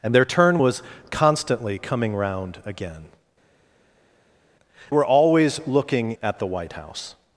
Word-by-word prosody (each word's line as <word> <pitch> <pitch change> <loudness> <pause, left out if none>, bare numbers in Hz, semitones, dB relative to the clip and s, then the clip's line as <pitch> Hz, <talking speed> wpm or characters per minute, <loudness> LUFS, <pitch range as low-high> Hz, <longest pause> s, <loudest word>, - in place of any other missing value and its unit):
And 110 +3 -2
their 125 +1 +7
turn 175 +2 +3
was 125 -2 +1 0.3
constantly 150 -10 0
coming 115 -2 -4
round 95 -2 -6
again; 90 -6 -12 1.8
were 145 0 +2
always 155 +2 +4
looking 130 -4 -1
at 105 -2 -5
the - - -4
White 90 -4 -8
House. - - -13
125 Hz, 120 wpm, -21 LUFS, 100-145 Hz, 1.8 s, their